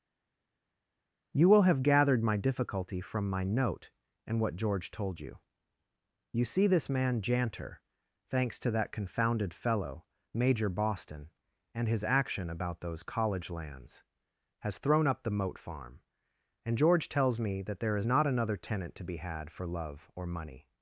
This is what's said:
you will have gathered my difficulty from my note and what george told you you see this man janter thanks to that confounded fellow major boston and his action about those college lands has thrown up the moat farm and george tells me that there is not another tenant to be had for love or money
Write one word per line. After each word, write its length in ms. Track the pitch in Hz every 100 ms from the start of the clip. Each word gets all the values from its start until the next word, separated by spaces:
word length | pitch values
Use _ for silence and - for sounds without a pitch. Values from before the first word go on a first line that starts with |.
| _ _ _ _ _ _ _ _ _ _ _ _ _
you 140 | 135 175
will 140 | 208
have 180 | 185 139
gathered 420 | 139 143 143 127
my 140 | 110 104
difficulty 640 | 123 127 123 98 90 90
from 260 | - 110 101
my 160 | 95
note 480 | 92 117 123 - - _ _ _ -
and 120 | 113
what 180 | 110 87
george 340 | 107 98 -
told 280 | - 98 85
you 200 | 69 - _ _ _ _ _ _ _ _ _
you 140 | 117
see 220 | 120 - 202
this 240 | 180 -
man 320 | 131 131 120
janter 560 | 101 123 123 - 60 - _ _ _ _ _
thanks 320 | 131 123 -
to 120 | 127
that 220 | 110 107
confounded 580 | - 98 - 117 117 98
fellow 540 | - 123 110 78 71 _ _ _
major 380 | 117 127 110 107
boston 600 | 92 110 98 - 76 76 _ _ _ _
and 160 | 117 113
his 160 | 113
action 460 | 90 135 131 - 87
about 300 | 85 90 85
those 220 | 87 80
college 460 | - - 110 95 87
lands 540 | 85 78 67 60 - _ _ _ _ _ _
has 180 | 107 -
thrown 300 | 139 151 151
up 160 | 127
the 80 | 107
moat 260 | 101 95 -
farm 460 | - 76 60 65 _ _ _ _ _ _ 117
and 100 | 117
george 320 | 156 175 -
tells 300 | 147 131 117
me 240 | 110 95
that 160 | 98 101
there 180 | 113 104
is 100 |
not 240 | 107 127 151
another 300 | 123 110 101
tenant 400 | - 104 87 -
to 80 |
be 140 | 90 82
had 320 | 87 80 78
for 160 | - 87
love 440 | 85 78 73 - -
or 100 | 87
money 420 | 87 78 64 _ _